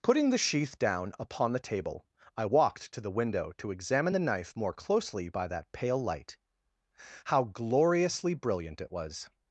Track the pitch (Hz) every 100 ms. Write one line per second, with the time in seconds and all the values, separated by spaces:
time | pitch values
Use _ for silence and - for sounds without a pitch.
0 | - 277 285 247 - 147 147 - 110 90
1 | 92 - 120 - 120 123 - 104 82 82
2 | _ _ - - 107 135 131 - - -
3 | 104 98 117 98 80 - 107 92 92 131
4 | 170 190 160 98 90 - 101 - - 214
5 | - 104 87 95 90 85 - - 123 127
6 | 113 76 - - _ _ _ _ _ _
7 | - - - 143 120 95 113 127 165 175
8 | 175 - 175 165 120 92 82 78 - 87
9 | 80 80 - _ _